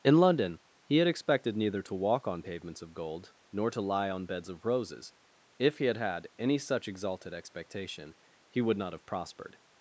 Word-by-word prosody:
In 140 Hz, +4 st, +10 dB
London, 165 Hz, -, +6 dB, 0.3 s
he 145 Hz, -, +4 dB
had 170 Hz, +2 st, +7 dB
expected 140 Hz, -8 st, +2 dB
neither 105 Hz, -2 st, 0 dB
to -, -, -10 dB
walk 100 Hz, +7 st, +2 dB
on 85 Hz, -, -3 dB
pavements 85 Hz, -2 st, -10 dB
of 80 Hz, -1 st, -14 dB
gold, 80 Hz, +3 st, -8 dB, 0.2 s
nor 105 Hz, +3 st, +1 dB
to 115 Hz, -2 st, -3 dB
lie 100 Hz, 0 st, +1 dB
on 95 Hz, -1 st, -4 dB
beds 90 Hz, 0 st, -6 dB
of 90 Hz, -3 st, -12 dB
roses; 120 Hz, -4 st, -1 dB, 0.5 s
if 145 Hz, +4 st, +4 dB
he 140 Hz, -, +1 dB
had 120 Hz, -3 st, +3 dB
had 85 Hz, -7 st, -3 dB
any 140 Hz, +5 st, +3 dB
such 140 Hz, -4 st, -1 dB
exalted 95 Hz, -2 st, -6 dB
expectation, -, -, -9 dB, 0.4 s
he 125 Hz, -, +1 dB
would 115 Hz, -3 st, +3 dB
not 95 Hz, -4 st, -4 dB
have 80 Hz, -, -13 dB
prospered. -, -, -8 dB
105 Hz, 195 wpm, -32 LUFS, 90-125 Hz, 0.5 s, In